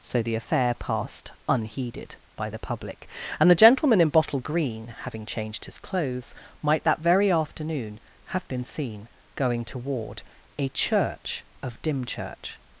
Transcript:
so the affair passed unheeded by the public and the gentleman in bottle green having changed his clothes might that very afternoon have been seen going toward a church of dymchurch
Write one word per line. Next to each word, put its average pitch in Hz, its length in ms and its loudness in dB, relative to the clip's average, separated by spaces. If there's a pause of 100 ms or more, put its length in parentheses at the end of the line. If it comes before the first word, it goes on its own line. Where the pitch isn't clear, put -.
so - 200 -2
the 113 140 -2
affair 123 380 0
passed - 580 -4 (160)
unheeded 120 680 -4 (200)
by 110 140 -4
the 107 100 -8
public - 480 -6 (320)
and 175 120 8
the 175 40 10
gentleman 226 460 8
in 160 80 6
bottle 147 300 2
green 120 640 -4
having 110 220 -6
changed 110 400 -6
his - 120 -2
clothes 131 560 -2 (280)
might 151 220 2
that 156 180 2
very 185 300 4
afternoon 156 680 -2 (260)
have - 220 -4
been 123 160 -4
seen 110 460 -2 (260)
going 120 280 0
toward 120 600 -4 (340)
a 139 120 0
church - 760 -2 (160)
of 123 200 -8
dymchurch - 800 -4 (200)